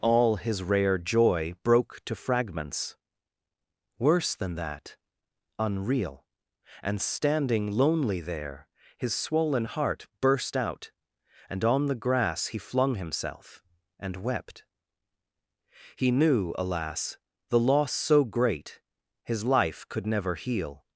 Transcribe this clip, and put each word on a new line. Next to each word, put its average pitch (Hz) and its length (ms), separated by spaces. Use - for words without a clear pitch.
All 117 360
his 101 260
rare 98 340
Joy 90 560
broke 120 400
to 117 100
fragments 90 800
worse 165 380
than 90 180
that, 78 420
unreal. 101 680
And 104 180
standing 123 720
lonely 127 480
there, 76 480
His 120 140
swollen 151 520
heart 113 440
burst 135 340
out, 110 360
and 95 160
on 139 220
the 139 80
grass 117 540
He 110 100
flung 127 380
himself - 680
and 95 180
wept. 107 480
He 127 140
knew, 123 480
alas! 82 580
The 120 120
loss 139 320
so 147 320
great 110 560
his 110 220
life 117 440
could 101 160
never 98 300
heal. 80 480